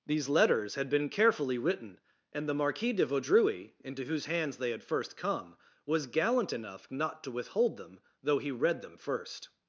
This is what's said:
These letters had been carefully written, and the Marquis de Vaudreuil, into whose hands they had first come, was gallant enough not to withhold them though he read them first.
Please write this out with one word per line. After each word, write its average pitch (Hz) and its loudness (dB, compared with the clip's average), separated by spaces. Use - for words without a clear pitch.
These 147 -2
letters 143 4
had 139 -4
been 147 2
carefully 151 2
written, 120 -2
and 151 -4
the 147 0
Marquis 147 0
de 180 2
Vaudreuil, 131 2
into 135 -6
whose 147 -2
hands 151 -4
they 123 0
had 110 -4
first 139 -4
come, 131 -4
was 151 0
gallant 185 2
enough 104 -8
not 147 -2
to 131 -6
withhold 131 0
them 95 -14
though 143 2
he 139 -2
read 131 0
them 85 -14
first. - -6